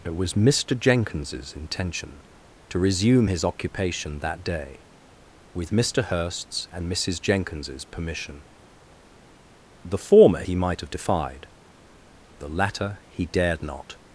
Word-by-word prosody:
It 85 -2 -7
was 90 0 -3
Mister 135 +7 +4
Jenkins's 115 - 0
intention 80 +5 -7 0.5
to - - -3
resume 105 +6 +5
his 95 -5 -2
occupation 85 -5 -3
that 85 +5 -6
day, 75 -6 -7 0.7
with 85 +1 -7
Mister 120 +2 +2
Hurst's 85 -1 -4
and 85 -1 -8
Missus 90 -1 -1
Jenkins's 80 -8 -3
permission: 75 -3 -9 1.4
the 95 +3 -4
former 205 - +8
he 90 -1 -5
might 90 -1 -1
have - - -12
defied; - - -3 0.9
the 70 - -12
latter 100 +3 -2
he 90 - -5
dared 85 -3 0
not. 70 -3 -11
90 Hz, 125 wpm, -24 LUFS, 80-100 Hz, 1.4 s, former